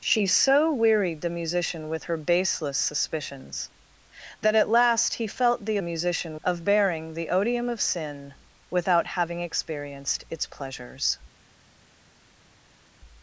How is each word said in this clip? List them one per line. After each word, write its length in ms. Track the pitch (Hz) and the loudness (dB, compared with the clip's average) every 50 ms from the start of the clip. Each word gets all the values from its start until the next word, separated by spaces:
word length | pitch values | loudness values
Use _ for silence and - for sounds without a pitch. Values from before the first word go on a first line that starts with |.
| - | -2
She 220 | - - 220 202 | 0 0 0 2
so 480 | 180 - - - 269 269 285 311 320 302 | 2 2 2 4 4 4 4 4 2 2
wearied 480 | 233 226 220 220 214 196 175 165 151 | 4 4 4 4 4 2 0 -2 -2
the 80 | 170 170 | -4 -4
musician 580 | 170 170 165 160 175 175 170 - - 160 156 | -2 -2 -4 -2 0 -2 -2 -2 -6 -6 -4
with 180 | 156 160 160 - | -4 -4 -4 -2
her 120 | - 170 | -4 -4
baseless 640 | 160 151 165 175 180 185 180 - - 160 143 139 - | -2 2 2 2 2 2 0 -2 -2 -4 -2 -2 -2
suspicions, 880 | - - 151 - - - - 156 143 - 139 131 131 - - - - - - - - _ - _ _ _ - - - - - _ | -2 -2 -2 -2 -4 -2 -4 -6 -4 -6 -10 -12 -12 -10 -8 -10 -10 -10 -12 -20 -20 _ -20 _ _ _ -20 -20 -18 -18 -16 _
that 140 | - 214 214 | 2 4 6
at 120 | 220 202 | 6 4
last 460 | - 220 233 240 240 233 220 - - - | 6 6 6 6 6 4 2 0 -2 -2
he 140 | - 233 | -2 -4
felt 400 | 208 - - 254 240 240 - 202 | -4 0 2 4 4 4 2 0
the 100 | 220 214 202 | -2 0 0
musician 580 | 175 170 170 160 160 175 170 - - 165 156 156 - | 0 -2 -4 0 0 0 -2 -2 -4 -6 -8 -2 -2
of 220 | 185 175 175 165 | -2 -2 0 2
bearing 480 | 202 202 208 202 190 170 160 160 160 156 | 2 4 4 4 2 0 -2 -6 -6 -6
the 160 | 165 165 - | -6 -2 0
odium 400 | 175 190 202 233 247 240 240 240 | 2 2 2 2 0 0 -2 -2
of 100 | 240 220 | -2 -2
sin 540 | - - - 175 156 147 147 143 139 139 139 - - - _ _ _ _ | -2 -2 -2 -2 -4 -6 -6 -8 -12 -14 -16 -18 -20 -20 _ _ _ _
without 340 | 180 180 165 190 180 170 165 | -2 0 2 4 4 4 4
having 360 | - - 180 175 165 170 170 | 2 0 -2 -2 -2 -2 -6
experienced 840 | 175 165 - - - - 156 147 143 143 139 139 139 - - - - | -6 -4 -4 -6 -4 -4 -6 -6 -6 -8 -8 -8 -6 -6 -6 -6 -6
its 200 | - 165 156 - | -8 -6 -6 -6
pleasures. 720 | - - - 139 135 131 - 123 123 127 135 - - - - - - - - - _ _ _ - - - - - _ _ _ _ - _ _ _ - _ - - - _ - _ _ - _ _ _ _ _ - - - - | -8 -6 -8 -8 -8 -8 -10 -12 -12 -8 -4 -2 -2 -2 -4 -8 -20 -20 -20 -20 _ _ _ -20 -20 -20 -20 -20 _ _ _ _ -20 _ _ _ -20 _ -20 -20 -20 _ -20 _ _ -20 _ _ _ _ _ -20 -20 -20 -20